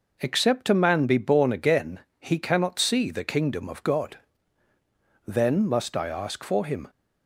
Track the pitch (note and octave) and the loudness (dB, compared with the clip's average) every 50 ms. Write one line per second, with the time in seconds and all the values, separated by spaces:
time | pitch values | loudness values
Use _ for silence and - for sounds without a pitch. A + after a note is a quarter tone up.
0 | _ _ _ _ - C3+ - - - A3+ B3+ B3+ _ - G3+ F#3 F3 F3 F3 D#3+ | _ _ _ _ -8 -4 -2 2 2 2 2 2 _ 2 4 4 4 4 4 4
1 | C#3 A#2+ B2+ B2 G#2+ - C#3+ D3 C#3 B2+ A2 F2 - D3 D#3+ D3 - D#2+ F2+ - | 4 2 2 2 4 4 4 4 4 2 0 0 2 2 2 2 0 -6 -12 -14
2 | _ _ _ _ - - E3+ D#3+ - - E3 F3+ F3+ F3+ _ - - - A#3+ B3+ | _ _ _ _ -4 -4 -4 -4 0 0 0 2 0 -2 _ -4 -2 0 0 -2
3 | A#3 F#2+ E2 G#2+ F2 - - C#3+ D#3 D3 G#2+ F2 - - E2 - _ - C#3 D3+ | -2 -2 -6 -6 -8 -2 -2 -2 -2 0 -4 -4 -8 -10 -12 -4 _ -2 -2 -2
4 | A#2 - - - _ _ _ _ _ _ _ _ _ _ _ _ _ _ _ _ | -4 -6 -12 -20 _ _ _ _ _ _ _ _ _ _ _ _ _ _ _ _
5 | _ _ _ _ _ - G2 A#2+ A#2 A#2+ C#3 F#3+ A3 F3 A#2+ A#2+ - - - - | _ _ _ _ _ -4 0 2 2 2 2 2 2 2 0 0 -2 -2 -6 -4
6 | E2 E2 D#2+ E2+ G2+ G#2 - - - - F#3 G#3 F#3+ D3+ C#3 F2+ C#2 - _ _ | -4 -4 -6 -8 -8 -8 -10 -12 -6 -2 -2 -2 -2 -2 -6 -8 -8 -14 _ _
7 | _ _ _ _ _ | _ _ _ _ _